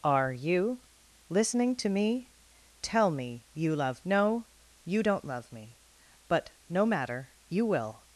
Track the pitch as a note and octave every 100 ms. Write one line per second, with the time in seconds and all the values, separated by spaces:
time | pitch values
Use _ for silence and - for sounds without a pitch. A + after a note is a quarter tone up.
0 | D3+ C#3 C3 B2+ D3 F3+ G#3 B3+ - -
1 | - - - F3+ A3 A#3+ B3 B3+ G#3 G3
2 | G#3+ B3 B3 - - - - - - A3+
3 | G3+ C#3+ B2 A#2+ - D#3 D#3+ D3+ C3+ B2
4 | F3+ G3 G#3 A#3 - - - - - G#3
5 | G#3+ A3+ D3 B2 - A#2 G#2+ A#2 - _
6 | - - - E3 - - - F3 A3 F#3
7 | B2 B2 C3+ - - F3 A3+ D#3 A2 A2
8 | -